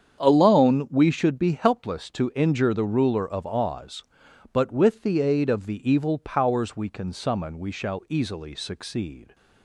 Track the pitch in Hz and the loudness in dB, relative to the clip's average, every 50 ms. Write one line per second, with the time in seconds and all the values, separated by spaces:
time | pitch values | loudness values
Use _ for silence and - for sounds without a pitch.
0 | _ _ _ _ 139 139 147 147 175 214 214 156 131 127 131 139 143 - 139 131 | _ _ _ _ 4 6 6 8 6 6 8 6 6 6 4 2 -2 -2 2 4
1 | 151 170 - - - 160 139 127 180 180 156 - - 226 247 _ - 104 87 78 | 4 4 4 2 0 0 0 0 -2 -2 -2 2 0 0 0 _ -6 -8 -8 -8
2 | - - - - 127 123 - 131 151 165 151 123 131 123 113 113 110 104 107 123 | -10 -14 -4 -4 -4 -2 0 -2 0 0 2 2 0 0 0 0 -2 0 0 2
3 | 135 131 117 107 98 92 98 98 85 85 104 120 117 90 69 64 62 - - - | 2 2 0 -2 -4 -4 -6 -8 -8 -6 -4 -4 -4 -4 -6 -10 -14 -16 -18 -20
4 | _ _ _ _ _ _ _ _ _ - _ 127 131 - 117 127 180 220 220 _ | _ _ _ _ _ _ _ _ _ -4 _ -2 -2 -2 0 2 2 2 2 _
5 | _ 214 180 156 139 139 143 147 143 131 120 104 95 104 104 101 - 127 139 147 | _ -2 -2 0 0 0 0 0 0 0 -2 -2 -4 -8 -8 -4 0 2 2 2
6 | 143 151 156 147 _ - - 139 131 123 123 120 117 107 - 107 107 101 - - | 2 -2 -6 -6 _ -6 -2 0 0 0 0 -2 -4 -6 -6 -8 -8 -8 -8 -8
7 | 95 92 87 - - 135 117 101 82 80 80 80 92 98 98 - - 101 95 92 | -8 -8 -8 -6 -6 -4 -4 -4 -6 -8 -10 -10 -10 -10 -8 -8 -6 -6 -6 -8
8 | - _ 151 156 123 95 101 82 78 76 82 - - - 95 _ - - - 123 | -8 _ -4 -4 -4 -4 -6 -12 -12 -14 -14 -14 -12 -12 -12 _ -14 -8 -6 -6
9 | 98 80 67 62 60 _ _ _ _ _ _ _ | -6 -6 -10 -16 -20 _ _ _ _ _ _ _